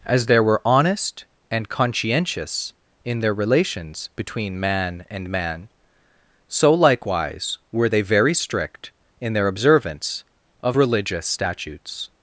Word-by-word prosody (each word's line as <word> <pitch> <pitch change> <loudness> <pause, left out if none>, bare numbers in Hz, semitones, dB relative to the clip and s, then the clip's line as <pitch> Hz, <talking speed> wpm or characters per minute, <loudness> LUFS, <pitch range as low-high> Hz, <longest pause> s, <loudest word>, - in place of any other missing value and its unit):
As 125 0 +2
there 115 -1 +6
were 110 0 +3
honest 145 - +2 0.2
and 110 -2 -3
conscientious 125 +6 -1 0.3
in 120 -1 -4
their 110 -1 +1
relations 105 - -1
between 100 -5 -6
man 95 -2 -2
and 95 -3 -9
man, 85 0 -5 0.8
so 150 -1 +5
likewise 155 -7 +1
were 115 +1 +1
they 105 -1 +2
very 105 - +4
strict - - -3 0.3
in 115 -2 -4
their 100 -2 +1
observance 100 - +2 0.4
of 125 +2 0
religious 105 - +1
statutes. - - -5
110 Hz, 125 wpm, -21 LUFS, 95-125 Hz, 0.8 s, there